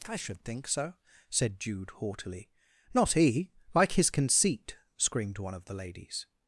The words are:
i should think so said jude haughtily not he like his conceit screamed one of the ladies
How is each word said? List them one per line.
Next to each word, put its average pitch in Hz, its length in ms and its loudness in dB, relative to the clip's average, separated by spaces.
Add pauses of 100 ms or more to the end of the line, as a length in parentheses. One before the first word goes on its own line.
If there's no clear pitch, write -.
i 226 80 -6
should - 280 -8
think 120 240 -8
so 156 280 -2 (340)
said 104 300 0
jude 95 320 -6
haughtily 95 580 -8 (440)
not 240 200 4
he 156 380 4 (220)
like 180 200 4
his - 160 6
conceit - 720 2 (200)
screamed 101 420 -4
one 95 140 -8
of 87 120 -14
the - 80 -10
ladies 92 520 -10 (220)